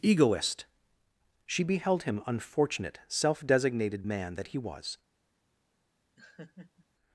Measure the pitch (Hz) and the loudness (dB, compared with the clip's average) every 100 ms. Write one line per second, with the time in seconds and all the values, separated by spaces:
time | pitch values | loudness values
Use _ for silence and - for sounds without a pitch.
0 | 202 185 127 92 - - - _ _ _ | 4 6 6 4 -2 -6 -14 _ _ _
1 | _ _ _ _ - - 170 190 185 180 | _ _ _ _ -6 -4 0 0 2 0
2 | - 104 - 117 - - 147 - 87 - | 0 -4 -2 -4 -4 0 0 0 -8 -10
3 | - - 151 156 135 131 131 117 107 101 | -8 0 0 0 4 4 4 0 -2 -2
4 | 101 101 87 87 98 143 110 71 - - | -4 -4 -4 -8 -6 -6 -6 -10 -12 -14
5 | _ _ _ _ _ _ _ _ _ _ | _ _ _ _ _ _ _ _ _ _
6 | _ _ - - 165 - - _ _ _ | _ _ -20 -20 -20 -20 -20 _ _ _
7 | _ | _